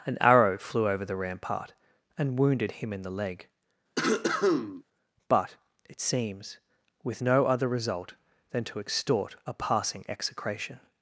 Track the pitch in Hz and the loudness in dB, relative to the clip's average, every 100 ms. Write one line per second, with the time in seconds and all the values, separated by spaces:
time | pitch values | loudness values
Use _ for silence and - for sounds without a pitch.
0 | - 127 120 127 104 95 - 120 107 98 | -6 4 8 8 8 2 -2 0 0 0
1 | 98 95 92 92 - 98 - _ _ _ | -2 -4 -4 -6 -4 -6 -6 _ _ _
2 | _ - 139 127 139 131 107 - 113 98 | _ -4 -2 4 4 4 0 -4 -6 -6
3 | 92 95 101 90 - _ _ _ _ - | -6 -4 -4 -6 -16 _ _ _ _ -2
4 | - 220 - - 196 151 107 92 - _ | 0 0 0 2 2 2 -2 -12 -18 _
5 | _ _ _ 113 92 - _ _ - - | _ _ _ 0 0 -12 _ _ -20 -8
6 | - 131 113 98 - - _ _ _ _ | -4 -2 -4 -8 -14 -18 _ _ _ _
7 | 131 107 123 131 123 127 127 123 113 90 | -8 -2 2 4 4 0 0 -2 -2 -6
8 | 90 - _ _ _ 123 110 107 104 - | -8 -18 _ _ _ -6 -6 -10 -6 -4
9 | - 113 92 - - - - 110 - - | 0 0 0 -10 -12 -8 0 0 0 -8
10 | - - - - 110 101 - 127 _ _ | -10 -8 -8 -6 -8 -6 -10 -14 _ _